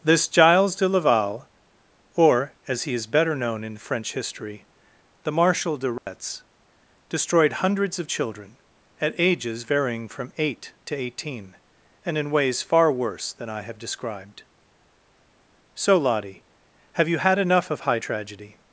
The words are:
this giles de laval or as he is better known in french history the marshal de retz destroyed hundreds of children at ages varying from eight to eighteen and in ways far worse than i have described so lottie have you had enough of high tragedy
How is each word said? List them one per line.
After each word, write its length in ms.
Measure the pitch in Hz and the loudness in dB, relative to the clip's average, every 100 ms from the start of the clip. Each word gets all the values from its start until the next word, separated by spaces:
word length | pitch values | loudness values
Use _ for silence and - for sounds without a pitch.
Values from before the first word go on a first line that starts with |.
this 240 | 151 160 - | 4 2 4
giles 480 | - 165 180 196 | 6 8 8 2
de 140 | 180 190 | 0 0
laval 580 | 190 151 113 101 113 - _ _ _ _ _ _ | 2 4 2 0 -6 -14 _ _ _ _ _ _
or 380 | - 160 123 139 _ - | 4 6 4 0 _ -6
as 160 | 123 | -6
he 100 | 143 | -4
is 100 | 123 | -6
better 300 | 110 147 165 | 0 2 2
known 280 | 147 120 110 | -2 -4 -4
in 140 | 110 107 | -8 -12
french 360 | - 123 110 | -6 -6 -4
history 520 | 135 120 - 107 104 _ _ _ _ _ _ | -8 -8 -10 -12 -12 _ _ _ _ _ _
the 60 | - | -4
marshal 460 | 156 175 175 180 143 | 2 2 2 -4 -2
de 140 | 127 | -4
retz 500 | 120 - 95 - - _ _ _ _ _ _ _ | -4 -10 -12 -12 -14 _ _ _ _ _ _ _
destroyed 460 | 160 - 170 151 | -6 2 4 4
hundreds 460 | - 190 202 196 - | 2 0 0 -2 -4
of 80 | 160 | -8
children 500 | - 123 104 101 120 _ _ _ _ | -4 -4 -6 -16 -20 _ _ _ _
at 140 | 151 - | -4 0
ages 420 | 175 160 120 113 | 0 2 -4 -6
varying 460 | 117 143 135 117 113 | -2 0 0 -4 -10
from 260 | - 127 - | -10 -10 -4
eight 340 | 156 123 - _ | -4 -4 -14 _
to 100 | - | -10
eighteen 600 | 143 123 - 156 123 95 92 _ _ _ _ | -6 -6 -8 -10 -12 -14 -20 _ _ _ _
and 140 | - 156 | -4 -4
in 140 | 147 | 0
ways 320 | 147 135 120 | 2 2 0
far 280 | - 165 165 | 2 4 4
worse 400 | 127 117 92 - | 2 -2 -4 -12
than 160 | - 113 | -10 -10
i 140 | 107 | -8
have 160 | 107 110 | -10 -12
described 640 | 113 - 120 101 98 - - _ _ _ _ _ _ _ _ _ _ _ _ | -10 -8 -8 -8 -14 -20 -20 _ _ _ _ _ _ _ _ _ _ _ _
so 240 | - - 185 | -4 2 4
lottie 460 | 135 110 101 98 _ _ _ _ _ | 4 0 -4 -16 _ _ _ _ _
have 140 | - 160 | -2 0
you 100 | 160 | 2
had 200 | 185 190 | 2 2
enough 320 | 180 180 - | 4 2 2
of 100 | 147 | -4
high 200 | - 117 | 0 -2
tragedy 600 | - 110 104 101 104 _ _ | -2 -6 -6 -14 -18 _ _